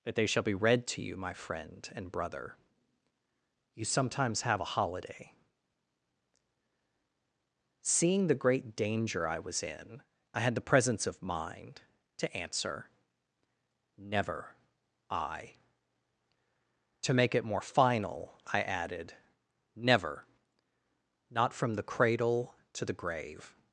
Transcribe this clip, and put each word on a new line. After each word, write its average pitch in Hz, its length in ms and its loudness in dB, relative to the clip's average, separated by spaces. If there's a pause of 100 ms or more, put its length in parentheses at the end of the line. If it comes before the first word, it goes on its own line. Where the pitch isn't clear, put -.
That - 120 -6
they 110 100 4
shall 101 180 2
be 107 100 2
read 113 340 4
to - 140 -6
you, 98 140 -6
my 92 180 -6
friend 80 600 -10
and 92 180 -8
brother. 82 440 -6 (1200)
You 110 100 -6
sometimes 123 560 0
have 107 180 2
a 87 60 -2
holiday?' - 680 -4 (2500)
Seeing 185 460 2
the 151 80 6
great 127 400 2
danger 107 520 0
I 82 120 -2
was 87 240 -6
in, 82 400 -10 (300)
I 120 60 -2
had 117 160 2
the 120 60 -2
presence 120 460 2
of 92 140 -6
mind 87 600 -8 (360)
to - 180 -4
answer,' 85 540 -6 (1080)
Never 98 580 -2 (540)
I' 78 460 -4 (1500)
To - 120 0
make 123 200 4
it 120 100 2
more 104 180 -2
final, 107 800 2 (120)
I 104 100 2
added,' 87 540 -4 (600)
Never! 110 500 2 (1040)
Not 120 240 2
from 120 200 0
the 101 80 0
cradle 120 720 2 (200)
to - 100 -6
the 113 100 -4
grave.' 80 640 -8 (180)